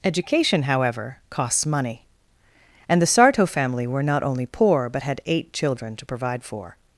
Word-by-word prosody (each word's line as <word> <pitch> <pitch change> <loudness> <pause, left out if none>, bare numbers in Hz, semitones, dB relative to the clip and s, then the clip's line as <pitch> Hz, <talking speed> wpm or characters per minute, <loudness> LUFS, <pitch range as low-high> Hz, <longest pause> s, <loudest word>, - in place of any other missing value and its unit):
Education, 190 - +1
however, 130 -3 -2
costs 130 -2 0
money; 125 -6 -3 0.9
and 170 +1 +4
the 170 - +4
Sarto 240 - +6
family 125 -6 -2
were 135 +3 -3
not 145 0 0
only 125 -2 -3
poor, 150 - +2
but 135 - -6
had 140 0 -5
eight 165 0 -2
children 120 -7 -4
to - - -14
provide 125 -1 -6
for. 105 -8 -13
135 Hz, 165 wpm, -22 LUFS, 125-165 Hz, 0.9 s, Sarto